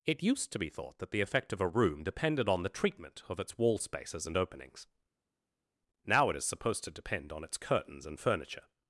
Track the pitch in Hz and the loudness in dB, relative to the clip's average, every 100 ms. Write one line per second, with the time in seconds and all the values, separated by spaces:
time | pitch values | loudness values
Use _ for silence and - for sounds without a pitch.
0 | - 156 196 277 - 107 80 - 65 - | -2 0 2 0 -2 -4 -4 -6 -12 -10
1 | 92 104 98 135 - 98 92 98 101 73 | -4 -2 2 0 0 0 2 6 4 4
2 | 80 - 160 151 107 92 92 - 208 - | -4 0 0 2 4 2 2 0 0 0
3 | 78 - - 90 - - 117 107 - 73 | -14 -14 -8 -6 -6 2 2 2 -4 -8
4 | - 82 82 87 90 69 65 - - _ | -8 -8 -2 0 0 -4 -16 -18 -20 _
5 | _ _ _ _ _ _ _ _ _ _ | _ _ _ _ _ _ _ _ _ _
6 | - 120 127 73 - - 117 101 - 80 | 2 4 4 2 -4 -2 -2 -2 -6 -10
7 | - 95 73 78 80 - - 127 - 71 | -6 -6 -6 -10 -8 -10 0 0 0 -12
8 | 76 78 127 95 - - _ _ | -10 -2 0 0 -4 -12 _ _